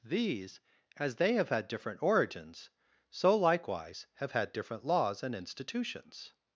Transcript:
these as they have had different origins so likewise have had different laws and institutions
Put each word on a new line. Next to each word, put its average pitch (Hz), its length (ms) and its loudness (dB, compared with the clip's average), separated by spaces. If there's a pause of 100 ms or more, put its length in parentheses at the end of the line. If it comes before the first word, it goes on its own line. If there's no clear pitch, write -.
these 127 560 -2 (380)
as 139 200 -2
they 196 160 4
have 214 160 2
had 113 180 0
different 110 340 -6
origins 117 720 0 (400)
so 196 260 6
likewise 107 760 0
have 135 180 -4
had 107 200 0
different 110 320 -6
laws 127 380 0
and 127 140 -4
institutions - 1000 -8 (220)